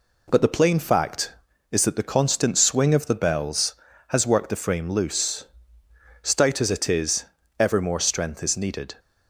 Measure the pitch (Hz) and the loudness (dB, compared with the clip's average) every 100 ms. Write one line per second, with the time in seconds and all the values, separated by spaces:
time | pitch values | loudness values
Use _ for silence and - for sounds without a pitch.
0 | _ _ - 117 113 - 170 165 - 98 | _ _ 0 2 2 4 4 2 2 2
1 | 76 - - - _ _ _ 107 - 104 | 2 -6 -10 -12 _ _ _ 0 0 -2
2 | - 135 139 - 123 92 - 127 143 151 | 0 0 0 0 0 2 0 2 2 2
3 | - 107 87 78 73 - - - _ - | 0 0 0 0 -4 -4 -4 -6 _ -20
4 | _ 131 117 110 - 101 - 85 85 101 | _ -2 2 0 0 -6 -2 -2 -2 -2
5 | 85 - - - - - _ - _ _ | -2 -4 -6 -8 -14 -20 _ -20 _ _
6 | - - - - 139 135 110 95 - 82 | -20 -12 -6 2 2 2 -2 -2 0 0
7 | 78 - - _ _ _ 110 104 90 87 | 0 -4 -6 _ _ _ 2 2 0 -2
8 | - - 82 78 85 - 98 73 69 - | -2 -2 -6 -6 -6 -4 -4 -6 -12 -16
9 | _ _ | _ _